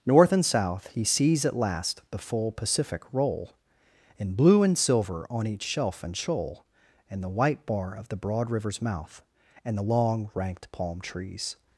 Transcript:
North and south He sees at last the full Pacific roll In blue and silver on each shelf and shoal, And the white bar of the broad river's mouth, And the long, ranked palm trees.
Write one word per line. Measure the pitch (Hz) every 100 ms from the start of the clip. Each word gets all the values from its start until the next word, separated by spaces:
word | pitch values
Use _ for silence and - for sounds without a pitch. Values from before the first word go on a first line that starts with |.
North | - 143 175
and | 190
south | 165 117 95 90 -
He | 120
sees | 110 - 143 160
at | 147
last | 120 107 82 87 - _
the | 104
full | - 117 110
Pacific | - 110 - 147 - -
roll | 127 139 85 - _ _ _ _ _ _ _
In | 98
blue | 95 156 208
and | 196 175
silver | - 120 95 85 80
on | 117
each | 110 101
shelf | - - 113 -
and | 85
shoal, | 90 - 147 78 - _ _ _ _ _
And | 98
the | 92
white | 98 143 147
bar | - 104 92
of | 98 117
the | 95
broad | 101 110 117
river's | 113 107 -
mouth, | 117 87 - - _ _ _ -
And | 120 104
the |
long, | 101 120 117 113 104
ranked | 95 92 92 -
palm | - 87 87
trees. | - 90 92 92 - - _